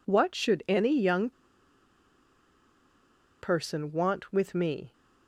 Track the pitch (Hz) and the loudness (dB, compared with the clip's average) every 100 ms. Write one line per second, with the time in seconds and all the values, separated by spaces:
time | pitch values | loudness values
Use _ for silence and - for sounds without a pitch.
0 | - 202 - - - 175 - 170 226 302 | 2 2 2 0 0 0 2 0 2 2
1 | 185 180 233 _ _ _ _ _ _ _ | 2 2 -2 _ _ _ _ _ _ _
2 | _ _ _ _ _ _ _ _ _ _ | _ _ _ _ _ _ _ _ _ _
3 | _ _ _ _ - 170 - 156 151 156 | _ _ _ _ -2 -2 -2 -6 -4 -2
4 | 185 196 - 196 190 175 170 143 - _ | -2 -2 -2 -2 -2 -2 -2 -4 -10 _
5 | _ _ | _ _